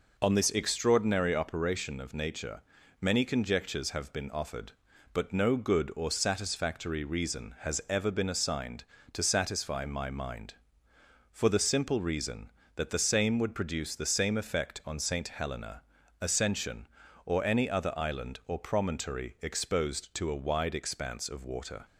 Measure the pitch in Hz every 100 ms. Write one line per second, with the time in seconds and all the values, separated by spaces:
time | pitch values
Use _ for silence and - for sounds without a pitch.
0 | _ _ 101 101 95 107 104 - 120 117
1 | 107 98 87 78 80 82 85 92 - 67
2 | 67 78 78 - 58 50 _ - - _
3 | 95 113 127 127 101 95 - 76 67 78
4 | 69 76 69 76 76 58 50 - _ -
5 | - 87 85 95 104 127 110 90 65 -
6 | 80 - 101 95 98 - 85 - 87 78
7 | 73 85 80 62 55 - 82 76 - 98
8 | 104 95 95 90 - 73 62 58 - -
9 | - - 85 101 92 85 - 69 69 71
10 | 67 67 65 57 53 - _ _ _ _
11 | - - _ - 113 98 - 135 139 131
12 | 85 78 67 55 53 _ _ - 78 87
13 | - 110 107 117 110 110 85 80 76 -
14 | 78 - 101 107 104 85 - - - 76
15 | - 87 - - 73 64 55 55 _ _
16 | _ _ 107 - 107 98 - 57 - -
17 | - - - 87 104 117 127 95 85 -
18 | 78 67 62 65 - 82 - 104 95 76
19 | - 65 62 - 80 - - 90 76 71
20 | - - 82 71 69 76 82 76 - -
21 | 67 58 - 69 64 64 - 55 -